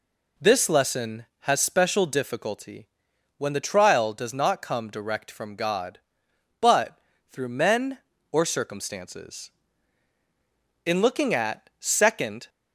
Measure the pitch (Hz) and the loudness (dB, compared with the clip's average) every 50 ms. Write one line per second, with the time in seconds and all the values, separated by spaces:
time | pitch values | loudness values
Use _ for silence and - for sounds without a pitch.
0 | _ _ _ _ _ _ _ _ 139 196 254 262 - - 165 143 131 - - 131 | _ _ _ _ _ _ _ _ 4 4 4 4 4 2 4 2 2 2 -4 -6
1 | 117 113 110 113 117 _ _ _ - - 139 - - - _ 185 180 175 - 208 | -6 -8 -10 -12 -14 _ _ _ -2 0 0 0 0 0 _ 2 2 2 2 0
2 | 185 147 127 143 127 - 123 110 - 110 104 - - 107 101 104 107 _ _ _ | 0 0 0 -2 -2 -2 -8 -8 -6 -8 -8 -8 -12 -16 -16 -18 -18 _ _ _
3 | _ _ _ _ _ _ _ _ 143 143 147 143 - - - 202 208 208 170 127 | _ _ _ _ _ _ _ _ -6 -4 -4 -4 -4 0 4 6 6 6 6 4
4 | 110 110 110 - 123 113 127 135 143 180 196 - - - 143 120 113 107 - 107 | 2 0 -4 -6 -10 -8 -4 -2 0 0 0 -2 -6 -6 -6 -6 -6 -8 -12 -10
5 | 104 110 107 107 - - - - 113 107 104 98 113 107 104 95 90 90 95 _ | -6 -6 -6 -6 -6 -14 -14 -14 -12 -12 -8 -6 -4 -4 -4 -4 -6 -10 -14 _
6 | _ _ _ _ _ _ _ _ _ _ _ _ - 240 220 139 113 - _ _ | _ _ _ _ _ _ _ _ _ _ _ _ 4 6 6 6 2 -2 _ _
7 | _ _ _ _ _ _ - - 127 120 120 131 156 190 220 240 262 269 269 - | _ _ _ _ _ _ -10 -10 -8 -8 -2 0 2 2 2 0 -2 -6 -10 -14
8 | _ _ _ _ _ _ - 151 170 - - 143 117 - 101 101 - - 104 95 | _ _ _ _ _ _ 0 0 0 2 -2 -4 -4 -4 -8 -12 -10 -10 -10 -12
9 | 90 - - 90 85 85 - - - - _ _ _ _ _ _ _ _ _ _ | -12 -14 -16 -16 -16 -16 -16 -18 -18 -20 _ _ _ _ _ _ _ _ _ _
10 | _ _ _ _ _ _ _ _ _ _ _ _ _ _ _ _ _ 170 175 185 | _ _ _ _ _ _ _ _ _ _ _ _ _ _ _ _ _ 0 2 2
11 | 202 262 247 - 302 247 165 123 110 107 - - _ _ _ _ - - - - | 2 2 2 0 0 0 0 0 0 -2 -4 -8 _ _ _ _ -4 -2 2 4
12 | 208 220 - - 143 110 101 117 - _ _ _ _ _ | 4 4 4 0 -8 -6 -6 -12 -18 _ _ _ _ _